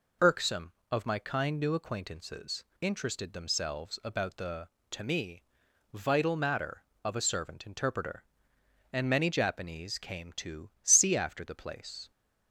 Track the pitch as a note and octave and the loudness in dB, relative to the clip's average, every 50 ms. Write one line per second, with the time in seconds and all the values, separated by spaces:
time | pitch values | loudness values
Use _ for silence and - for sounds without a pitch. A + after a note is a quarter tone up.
0 | _ _ _ _ F3+ F3 D#3 - - - A2+ F2+ E2 E2+ _ _ _ _ B2 A#2 | _ _ _ _ 6 6 6 6 -2 -2 -2 -4 -6 -10 _ _ _ _ -2 0
1 | - A#2+ G#2+ G#2 _ - - C3+ C#3 D3 D3+ D3+ D3 D3 D#3+ E3 - - B2 G2+ | 0 0 -2 -2 _ -2 -2 0 0 0 0 0 0 0 0 -2 -2 -4 -6 -6
2 | F2+ - E2 D#2+ - - - - - - - - - _ _ _ - G3 G3+ - | -6 -8 -10 -12 -10 -12 -12 -12 -8 -8 -10 -10 -10 _ _ _ -2 -2 -2 0
3 | - A#2+ - - G2+ F2 - F2+ E2+ F2 - - F2 D#2 D2 D2 E2 - - - | -2 -4 -4 -4 -6 -8 -6 -8 -4 -2 0 0 0 0 -2 -4 -6 -8 -10 -8
4 | - A#2 A2 A2 F#2+ F#2 - - F#2+ F2 E2+ E2 E2 - _ _ _ _ - - | -8 -4 -2 0 -2 -2 -4 -6 -6 -4 -4 -6 -8 -12 _ _ _ _ -10 -8
5 | G#2+ A#2 E3 F3 A2+ F2+ E2+ F2 _ _ _ _ _ _ _ _ _ _ - G#2 | -2 -2 0 0 -2 -4 -10 -16 _ _ _ _ _ _ _ _ _ _ -14 -4
6 | G2 C3 C#3 D3 D#3 E3 E3 D#3 C#3+ C#3+ C#3+ A#2 D#2 D2 - - _ _ _ _ | 2 4 4 4 4 2 2 2 0 0 0 0 -2 -4 -8 -14 _ _ _ _
7 | - G#2+ G2+ A#2 - - - F2+ E2 - E2 F2 - G#2 G2 - - C3+ - - | -6 -4 -2 0 0 2 0 0 -2 -4 -10 -12 -12 -12 -6 -2 -2 0 0 -2
8 | E2 D2+ - - _ _ _ _ _ _ _ _ _ _ _ _ _ _ - B2+ | -4 -4 -6 -10 _ _ _ _ _ _ _ _ _ _ _ _ _ _ -2 0
9 | B2+ B2+ C3 C#3 D#3+ F3 - C#3+ A2+ F#2+ - - F#2+ E2+ E2 D#2+ E2+ G2+ - - | 2 4 4 4 4 4 4 4 2 2 2 -2 -8 -8 -8 -8 -6 -6 -6 -8
10 | - - F#2+ F2 E2+ F2 - - - F#2 D#2 D#2 E2+ G2 _ _ _ - - - | -6 -8 -8 -8 -8 -10 -10 -8 -8 -6 -8 -8 -10 -14 _ _ _ 8 10 10
11 | - F#3+ F3 A#2+ F2+ D2+ - - E2+ - D#2+ - - D#2+ D2+ - - - - - | 10 6 4 2 2 0 -4 -8 -8 -8 -10 -8 -8 -10 -10 -10 -12 -12 -12 -12
12 | - - _ _ _ _ _ _ _ _ | -16 -18 _ _ _ _ _ _ _ _